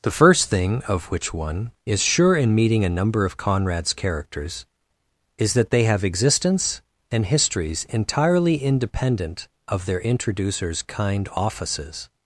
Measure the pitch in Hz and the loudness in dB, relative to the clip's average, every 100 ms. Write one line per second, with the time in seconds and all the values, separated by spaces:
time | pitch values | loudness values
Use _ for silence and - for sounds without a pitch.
0 | 117 - 165 175 - 98 92 117 - 92 | -4 6 6 6 2 0 0 -2 -2 -4
1 | - 90 - 82 78 85 117 _ - 101 | -2 -6 -6 -6 -6 -6 -8 _ -4 -2
2 | - - 180 175 120 110 113 110 95 87 | 2 4 4 4 4 4 4 4 2 2
3 | 104 110 95 - - 98 95 85 78 - | 0 2 0 -2 0 2 2 0 -4 -4
4 | 98 78 - - 73 - - _ _ _ | -4 -4 -6 -10 -10 -10 -16 _ _ _
5 | _ _ _ - 107 123 110 120 113 101 | _ _ _ -4 0 2 2 2 4 2
6 | 98 87 131 - 180 190 - - _ _ | 0 2 2 2 2 0 -2 -6 _ _
7 | _ 113 98 151 - 101 78 80 - 113 | _ -2 0 2 0 -2 -4 -6 -4 -4
8 | 104 - 160 180 170 156 135 135 123 - | -2 0 2 2 2 0 2 0 0 -2
9 | 131 117 82 85 - _ - 95 92 90 | -2 -2 -4 -8 -16 _ -6 -4 -2 -4
10 | 113 123 - 98 98 - 87 80 - - | 0 -2 -2 -2 -2 -2 -4 -6 -8 -4
11 | 101 101 95 - 101 - 85 - 87 - | -2 -2 -2 -2 -4 -4 -8 -8 -10 -14
12 | - _ | -18 _